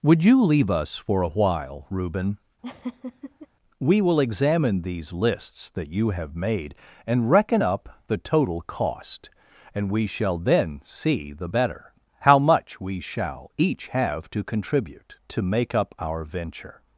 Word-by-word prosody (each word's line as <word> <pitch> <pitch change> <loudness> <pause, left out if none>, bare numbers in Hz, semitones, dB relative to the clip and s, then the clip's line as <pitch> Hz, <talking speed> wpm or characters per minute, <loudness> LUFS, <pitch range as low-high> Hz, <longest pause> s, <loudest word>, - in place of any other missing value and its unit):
"Would 160 +2 +7
you 250 +5 +8
leave 150 -7 +4
us - - -2
for 95 -2 -1
a 90 - 0
while, 80 -7 -1
Reuben? 95 +2 -4 1.4
We 200 +4 +4
will 175 -4 +3
examine 135 - +2
these 90 -1 -7
lists 115 +7 -3
that - - -7
you 110 +6 0
have 85 -7 -6
made, 90 -4 -3 0.3
and 115 0 +1
reckon 210 +4 +5
up - - -2
the - - -1
total 135 - 0
cost; - - -5 0.5
and 100 -1 -2
we 110 +1 +1
shall 95 -3 -2
then 80 -3 +2
see 75 0 -3
the 85 +4 -9
better 120 +7 -2 0.3
how 140 0 +9
much 155 +4 +3
we 95 -1 -6
shall - - -6
each - - 0
have - - -2
to 105 - -4
contribute, 115 +3 -4
to - - -3
make 110 +6 -1
up - - 0
our 80 0 -5
venture." 80 +1 -10
100 Hz, 150 wpm, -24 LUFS, 85-140 Hz, 1.4 s, how